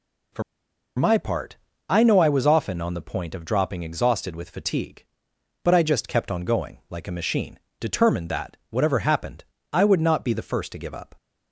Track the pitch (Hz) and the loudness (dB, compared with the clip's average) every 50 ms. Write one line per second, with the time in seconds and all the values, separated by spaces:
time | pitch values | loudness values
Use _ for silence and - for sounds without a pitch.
0 | _ _ _ _ _ _ _ - 110 _ _ _ _ _ _ _ _ _ _ 123 | _ _ _ _ _ _ _ -10 -10 _ _ _ _ _ _ _ _ _ _ 0
1 | 147 190 226 196 - - 90 78 65 - - _ _ _ _ _ _ - 160 208 | 2 2 2 2 2 -2 -2 -2 -4 -8 -16 _ _ _ _ _ _ 0 2 4
2 | 240 233 214 190 165 151 143 135 120 147 156 160 - - 92 85 85 87 87 87 | 6 6 6 6 6 4 4 4 4 4 4 4 2 0 -4 -2 -2 -2 -2 -4
3 | - - - 101 87 82 - 87 82 - 110 98 95 - 98 87 85 80 82 85 | -6 -4 -6 -4 -4 -4 -8 -10 -4 -2 0 0 0 0 -2 -6 -6 -6 -4 0
4 | 120 123 117 - - 95 80 80 90 - - 95 - - - 143 - - - - | 0 0 0 0 -4 -8 -8 -8 -10 -8 -10 -8 -6 -4 -4 -4 -4 -6 -12 -20
5 | _ _ _ _ _ _ _ _ _ _ _ _ _ 175 175 175 165 151 147 - | _ _ _ _ _ _ _ _ _ _ _ _ _ 4 4 4 4 2 0 -2
6 | - - - 120 - - 95 87 90 98 117 98 73 52 52 - _ _ 90 87 | -2 -2 -2 -2 0 0 -6 -4 0 0 0 0 -2 -6 -12 -20 _ _ -12 -10
7 | - 104 90 87 - - - 143 87 - - _ _ _ _ _ - - - - | -8 -6 -6 -6 -4 -4 -4 -4 -4 -6 -12 _ _ _ _ _ -6 -6 0 2
8 | 226 226 143 90 82 82 78 73 - - - _ _ _ - 120 143 156 143 110 | 2 4 4 0 -2 -4 -4 -6 -6 -8 -16 _ _ _ -2 0 0 0 0 0
9 | 90 143 156 - - 69 65 - _ _ _ _ _ _ - 165 202 214 196 165 | 0 0 0 0 -2 -10 -14 -14 _ _ _ _ _ _ 0 2 4 4 4 4
10 | 160 165 160 - - 123 110 107 - - - 107 85 - - 82 76 78 67 - | 4 2 0 0 0 -2 -2 -2 -2 -4 -4 -4 -4 -6 -10 -10 -10 -10 -10 -12
11 | - _ - _ _ _ _ _ _ _ | -14 _ -20 _ _ _ _ _ _ _